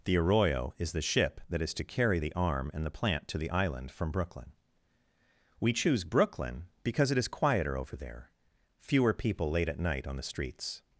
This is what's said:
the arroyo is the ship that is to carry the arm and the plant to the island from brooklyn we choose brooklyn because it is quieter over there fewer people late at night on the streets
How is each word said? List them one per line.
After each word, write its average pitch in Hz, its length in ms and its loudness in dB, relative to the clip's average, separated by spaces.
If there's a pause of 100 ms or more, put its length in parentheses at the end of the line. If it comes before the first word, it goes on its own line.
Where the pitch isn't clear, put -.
the 92 120 2
arroyo 85 600 4
is 85 140 -4
the 78 100 -2
ship 82 480 0
that 82 120 -2
is 80 140 -2
to - 80 -4
carry 107 360 0
the 76 160 -2
arm 76 380 0
and 78 140 -4
the 76 40 -2
plant 85 400 -4
to - 100 -6
the 78 120 -4
island 71 440 -2
from 82 200 -4
brooklyn 78 400 -4 (1080)
we 117 120 4
choose 117 320 2
brooklyn 82 640 0 (180)
because 135 280 2
it 131 60 2
is 123 100 0
quieter 82 500 0
over 65 180 -8
there 60 360 -12 (540)
fewer 123 280 4
people 87 360 0
late 82 180 2
at 78 120 -6
night 76 260 -2
on 67 100 -6
the 65 60 -6
streets - 600 -8 (180)